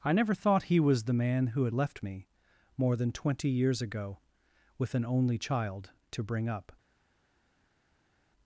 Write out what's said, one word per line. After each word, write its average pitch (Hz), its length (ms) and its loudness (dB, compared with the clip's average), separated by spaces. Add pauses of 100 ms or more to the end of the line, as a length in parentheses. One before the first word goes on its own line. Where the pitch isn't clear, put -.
I 147 100 0
never 214 200 2
thought 196 300 2
he 170 160 4
was 139 240 4
the 123 100 0
man 123 340 2
who 127 180 0
had 113 100 -2
left 135 320 -4
me 95 240 -10 (500)
more 127 180 2
than 120 160 0
twenty 143 380 -2
years 127 320 0
ago 101 380 -6 (580)
with 120 160 -2
an 123 100 0
only 123 360 2
child 104 500 -4 (220)
to - 100 -6
bring 113 260 -2
up. 107 240 -8 (1700)